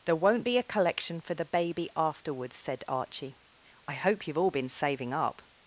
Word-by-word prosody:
"There 170 - +4
won't 205 +8 +4
be 245 +1 +4
a 250 - +2
collection 170 -3 +1
for 175 - -5
the 170 -1 -3
baby 170 +1 -1
afterwards," 150 -5 -2
said 135 -3 -1
Archie. 130 +1 -4 0.5
"I - - -4
hope 195 0 +1
you've 155 0 -4
all 185 +3 +4
been 135 -4 -2
saving 135 -2 0
up." - - -1
165 Hz, 190 wpm, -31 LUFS, 135-180 Hz, 0.5 s, There